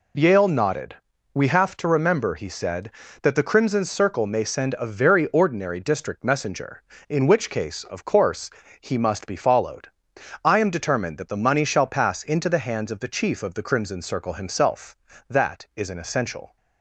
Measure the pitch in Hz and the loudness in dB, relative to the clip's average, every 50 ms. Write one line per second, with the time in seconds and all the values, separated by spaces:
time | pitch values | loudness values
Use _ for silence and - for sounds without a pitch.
0 | _ _ _ 143 151 170 190 202 202 196 156 123 107 98 95 - 64 - - - | _ _ _ 2 4 6 6 6 6 4 2 2 2 0 0 -4 -8 -10 -14 -20
1 | _ _ _ _ _ _ _ 139 139 131 156 180 190 185 - - - 170 165 151 | _ _ _ _ _ _ _ 0 2 4 4 4 2 2 -2 -6 0 0 0 2
2 | 156 175 180 143 113 95 80 - 104 92 - - 104 90 87 90 98 110 _ - | 2 2 0 0 0 -2 -4 -4 -8 -12 -8 -4 -4 -4 -4 -4 -6 -10 _ -18
3 | - - - - - 151 135 147 143 - - 220 226 220 196 202 185 - - - | -20 -20 -20 0 0 2 2 2 0 4 4 4 4 4 0 -2 -2 -4 0 0
4 | 202 196 196 120 110 101 104 110 110 - - 143 131 135 127 - 123 113 107 98 | 0 2 2 0 -2 0 0 -2 -2 -2 -2 -2 -2 -2 -2 -4 -6 -8 -2 2
5 | 127 160 202 180 151 - - 156 185 170 123 101 95 90 87 90 95 143 151 147 | 4 4 4 4 2 2 4 2 2 2 0 -4 -6 -4 -6 -4 -2 -2 -2 -2
6 | - - 95 _ - 120 139 135 - 104 87 - - - - - _ _ - - | -2 -8 -8 _ -2 -2 -2 0 -2 -8 -8 -8 -12 -14 -14 -20 _ _ -20 -20
7 | - _ 147 143 131 139 202 226 - - - 120 85 73 - - - - 95 95 | -10 _ 0 2 6 6 4 4 4 -4 -4 -4 -4 -4 -8 -12 -12 -12 -14 -12
8 | - - - 208 175 95 76 - - - - - _ - - _ - - 135 120 | -4 2 4 4 4 4 0 -4 -12 -16 -18 -20 _ -20 -20 _ -6 -4 -2 0
9 | 113 110 104 - - - 95 - - 127 123 120 92 76 - - - - _ _ | 0 0 0 -2 -6 -10 -12 -2 2 4 4 4 2 -2 -10 -14 -18 -20 _ _
10 | _ _ _ - - - - - - 156 180 214 220 202 170 160 - - 143 117 | _ _ _ -20 -20 -20 -20 0 2 4 4 4 2 0 -2 -2 0 0 0 0
11 | 95 85 78 71 92 _ 110 101 107 127 143 147 151 - - 156 135 - - 143 | 0 -4 -6 -10 -8 _ -6 0 2 2 2 2 0 2 2 2 2 2 0 0
12 | 120 101 90 - - - 151 170 - 180 170 156 107 120 113 110 107 107 110 101 | 0 0 0 -4 -4 -2 -2 -2 0 0 0 0 0 -2 -4 -4 -4 -6 -6 -8
13 | - 120 - - - 202 - - - 95 87 - 101 - 139 117 107 90 98 90 | -8 -8 -6 -2 -2 -2 -2 -2 -6 -6 -6 -8 -2 -2 -2 -2 -2 -4 -8 -10
14 | 82 - 110 90 - 90 87 98 95 90 - - 147 120 - - - - - _ | -6 -6 -6 -6 -6 -6 -8 -8 -8 -8 0 2 2 2 0 -4 -16 -20 -20 _
15 | _ _ - - _ _ 117 135 120 76 82 _ - _ _ 110 101 90 92 85 | _ _ -20 -20 _ _ 0 0 0 0 -4 _ -20 _ _ -8 -8 -6 -6 -10
16 | 85 - - 131 120 - - - - _ _ _ _ _ _ _ | -10 -4 -4 -4 -4 -4 -8 -12 -14 _ _ _ _ _ _ _